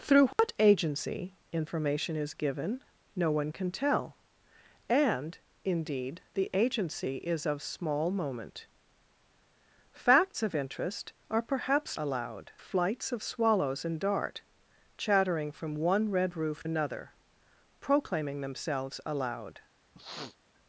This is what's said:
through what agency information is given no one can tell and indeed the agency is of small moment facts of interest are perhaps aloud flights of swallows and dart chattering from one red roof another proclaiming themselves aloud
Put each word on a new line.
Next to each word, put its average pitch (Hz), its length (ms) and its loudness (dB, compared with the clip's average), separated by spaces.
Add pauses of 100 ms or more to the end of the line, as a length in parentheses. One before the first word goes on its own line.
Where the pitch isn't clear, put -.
through 277 260 8
what - 320 2
agency 180 760 4 (160)
information 156 640 -2
is 151 180 -4
given 156 480 -4 (360)
no 170 120 2
one 151 220 0
can 180 180 -4
tell 180 460 0 (720)
and 180 500 2 (280)
indeed 156 560 -2 (140)
the 190 180 0
agency 190 640 -2
is 170 280 -4
of 147 160 0
small 156 480 -2
moment 135 580 -6 (1200)
facts 294 500 4
of 214 140 -2
interest 143 560 -4 (180)
are 226 120 0
perhaps 269 580 -2
aloud 120 600 -4
flights 185 520 -2
of 226 120 -6
swallows 185 600 0
and 165 160 -4
dart 190 440 -2 (520)
chattering 185 540 2
from 151 240 -6
one 190 380 2
red 180 240 0
roof 156 280 -4
another 156 500 -4 (680)
proclaiming 156 640 0
themselves 135 680 -4
aloud 123 540 -4 (1080)